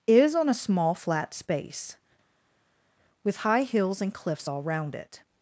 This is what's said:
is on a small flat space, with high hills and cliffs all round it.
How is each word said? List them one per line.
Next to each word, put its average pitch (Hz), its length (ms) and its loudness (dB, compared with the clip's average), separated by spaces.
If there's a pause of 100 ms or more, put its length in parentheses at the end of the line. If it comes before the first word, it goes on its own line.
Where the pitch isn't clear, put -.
is 277 280 8
on 330 120 2
a 269 60 2
small 175 400 0
flat 160 400 -4
space, - 640 -8 (1300)
with 202 140 -2
high 226 260 0
hills 196 380 -2
and 196 120 -4
cliffs - 340 -6
all 143 160 -6
round 156 340 -6
it. - 280 -16 (180)